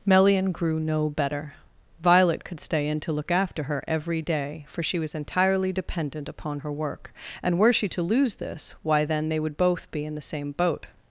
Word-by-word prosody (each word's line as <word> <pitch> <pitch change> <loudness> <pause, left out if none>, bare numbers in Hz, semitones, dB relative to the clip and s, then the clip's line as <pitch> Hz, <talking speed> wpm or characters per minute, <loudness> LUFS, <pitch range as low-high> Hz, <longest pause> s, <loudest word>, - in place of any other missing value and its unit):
Melian 190 0 +6
grew 160 -2 -1
no 155 -1 0
better. 145 0 -3 0.5
Violet 175 -1 +6
could 175 - -10
stay 150 -2 -1
in 150 0 -1
to 160 - -3
look 150 +1 -3
after 175 -3 +1
her 145 -1 -3
every 160 +1 -1
day, 150 -1 -3
for 170 - -6
she 170 +2 0
was 155 -2 -2
entirely 185 +5 +1
dependent 155 -6 -4
upon 145 -1 -7
her 150 - -5
work, 145 0 -6 0.3
and 175 0 +1
were 225 +4 +7
she 220 -3 +3
to 175 - -2
lose 225 +6 +2
this, - - -4
why 150 -1 +3
then 155 0 -1
they 160 0 0
would 155 -1 -4
both 180 -1 +1
be 150 -2 -3
in 150 0 -6
the 150 - -7
same 145 -1 -2
boat. 175 0 0
160 Hz, 205 wpm, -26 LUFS, 150-180 Hz, 0.5 s, were